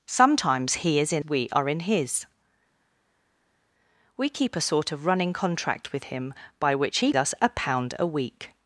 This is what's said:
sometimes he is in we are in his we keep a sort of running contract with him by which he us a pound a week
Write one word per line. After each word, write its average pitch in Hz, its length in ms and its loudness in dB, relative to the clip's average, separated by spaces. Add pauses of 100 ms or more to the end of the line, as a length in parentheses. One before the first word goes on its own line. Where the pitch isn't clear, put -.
sometimes 160 680 4
he 156 240 2
is 151 140 0
in 151 100 0
we 143 300 -2
are 139 160 2
in 156 120 -2
his 170 460 -2 (1900)
we 277 140 -2
keep - 260 -2
a 165 60 -2
sort 151 300 0
of 147 140 -8
running 180 280 2
contract - 580 -2
with 135 140 -6
him 131 280 -8 (260)
by 143 160 2
which 139 240 0
he 277 180 2
us 135 260 2
a 240 80 4
pound 127 500 -2
a 175 80 0
week 143 440 -6 (160)